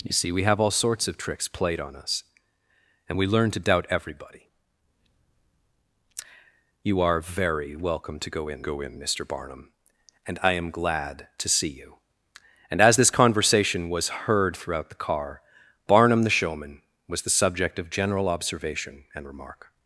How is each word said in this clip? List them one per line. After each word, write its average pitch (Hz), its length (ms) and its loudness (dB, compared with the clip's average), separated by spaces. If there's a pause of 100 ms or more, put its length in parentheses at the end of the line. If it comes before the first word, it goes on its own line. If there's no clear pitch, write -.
You - 100 -6
see - 180 0
we 92 120 0
have 104 160 4
all 107 120 4
sorts 117 360 0
of 92 100 -6
tricks - 300 -6
played 85 320 -2
on 69 160 -10
us, - 280 -6 (840)
and 90 100 -2
we 95 100 2
learn 110 240 2
to 92 80 -6
doubt 90 300 2
everybody. - 600 -8 (2250)
You 95 180 2
are 85 200 4
very 82 540 -4
welcome 78 440 -6
to - 120 -8
go 78 160 -6
in 69 180 -10
go 73 160 -6
in, 65 200 -10
Mister 69 260 -6
Barnum, 67 460 -10 (560)
and 90 160 -8
I 92 120 4
am 85 180 -4
glad 80 560 -4 (100)
to - 100 -6
see - 200 0
you," - 300 -14 (680)
and 85 140 2
as 113 160 8
this 123 140 6
conversation 104 800 4
was 85 180 -2 (160)
heard 98 320 0
throughout 80 320 -6
the - 160 -12
car, 73 380 -6 (440)
"Barnum, 113 360 8
the 107 160 4
showman," 73 420 -4 (300)
was 85 120 -6
the - 140 -2
subject 90 420 0
of 85 120 -8
general 98 400 0
observation 76 720 -6 (100)
and 71 120 -12
remark. 69 480 -16 (120)